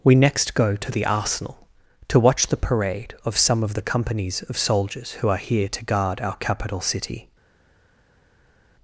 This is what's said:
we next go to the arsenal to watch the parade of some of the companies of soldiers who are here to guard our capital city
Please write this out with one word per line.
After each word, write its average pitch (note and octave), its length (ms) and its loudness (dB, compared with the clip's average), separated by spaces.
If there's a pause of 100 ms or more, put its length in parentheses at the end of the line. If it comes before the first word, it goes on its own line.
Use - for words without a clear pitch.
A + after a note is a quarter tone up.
we C3 120 10
next - 400 4
go G#2 200 2
to - 160 -6
the G#2+ 140 -2
arsenal - 600 -4 (400)
to C#3 120 4
watch B2 280 4
the - 100 0
parade G#2 560 -2 (100)
of A2 140 -2
some A2+ 260 2
of G#2 120 -4
the A2 80 -4
companies A2 680 -2
of B2+ 80 -6
soldiers G2+ 540 -2 (100)
who A2+ 80 2
are F#2+ 80 2
here G2+ 320 -2
to - 160 -10
guard G2 380 -2
our G2 160 -6
capital G2 420 -4
city - 500 -8 (1500)